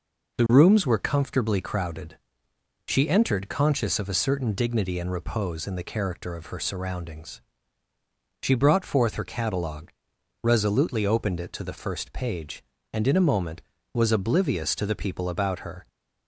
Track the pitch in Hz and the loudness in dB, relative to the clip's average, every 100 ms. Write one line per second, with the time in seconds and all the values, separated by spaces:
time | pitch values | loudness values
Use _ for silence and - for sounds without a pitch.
0 | _ _ _ - 117 127 175 208 143 110 | _ _ _ 0 6 8 10 8 4 0
1 | - 143 139 131 110 98 - 104 90 82 | 2 0 0 0 0 -2 0 -4 -2 -6
2 | 73 - _ _ _ _ _ _ - - | -10 -14 _ _ _ _ _ _ -2 0
3 | 143 185 226 98 101 - 151 143 110 - | 2 2 2 0 -4 0 0 2 -2 -4
4 | 98 98 - 139 120 95 120 117 92 90 | -2 -2 0 0 -2 0 0 0 0 -2
5 | 90 90 - 110 95 80 101 92 - 110 | -2 -4 -2 -2 -2 -4 -6 -6 -4 -4
6 | 98 87 90 85 - 92 - 92 92 90 | -4 -4 -8 -8 -8 -8 -6 -4 -4 -4
7 | 80 78 78 - _ _ _ _ _ _ | -8 -12 -14 -18 _ _ _ _ _ _
8 | _ _ _ _ - 127 143 180 - 139 | _ _ _ _ -2 2 4 2 2 0
9 | 113 - 98 - 113 92 82 76 80 _ | 2 -2 -6 -4 -2 -2 -4 -8 -14 _
10 | _ _ _ _ 117 117 104 107 170 117 | _ _ _ _ 2 2 4 2 0 0
11 | 101 117 104 87 87 - 87 80 101 87 | 0 2 0 -2 -6 -8 -10 -6 -6 -6
12 | - - 127 90 78 - _ _ _ 110 | -6 -4 -4 -4 -8 -14 _ _ _ 0
13 | 110 175 170 107 85 80 _ _ _ 117 | 2 4 4 2 -2 -6 _ _ _ 0
14 | 113 107 98 156 175 90 78 - 101 107 | 2 2 2 2 2 -2 -4 -4 -4 -2
15 | 98 90 90 87 98 92 - 85 - _ | -2 -2 -4 0 -2 -2 -8 -12 -18 _
16 | _ _ | _ _